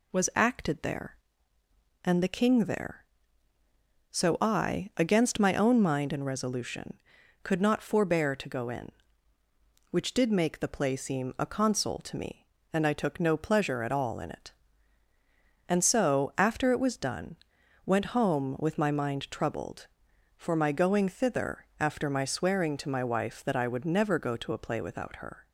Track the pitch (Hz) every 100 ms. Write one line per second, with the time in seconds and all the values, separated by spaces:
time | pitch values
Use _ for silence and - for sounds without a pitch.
0 | _ 185 185 - 214 - - 151 - -
1 | - - _ _ _ _ _ _ _ _
2 | 185 175 185 - 240 254 196 - - -
3 | _ _ _ _ _ _ _ _ _ _
4 | _ - 180 - 214 190 - - 185 -
5 | 170 208 240 - 196 - 214 247 190 143
6 | 143 143 139 135 127 123 120 - - -
7 | _ - _ _ - 185 208 220 - 214
8 | 196 170 147 135 139 135 120 117 - _
9 | _ _ _ _ _ _ _ _ _ 180
10 | - - 254 196 160 - 160 - 139 131
11 | - 135 127 - - - 220 196 - -
12 | - - - - _ _ _ 160 156 151
13 | 147 - 165 156 - 214 156 123 113 139
14 | 123 95 87 - - _ _ _ _ _
15 | _ _ _ _ _ _ - 180 - 233
16 | 170 139 143 - 202 - 262 247 262 -
17 | 131 92 - 165 _ _ _ _ - 196
18 | 196 247 214 147 135 135 156 - 147 147
19 | 143 139 - - 156 - - - - _
20 | _ _ _ _ - 165 151 147 185 208
21 | 190 - 254 - - - _ _ 151 -
22 | 147 139 135 - 180 196 160 139 139 135
23 | 123 117 110 - - 131 123 123 143 185
24 | 214 208 127 117 - 110 - 113 90 -
25 | - - - - _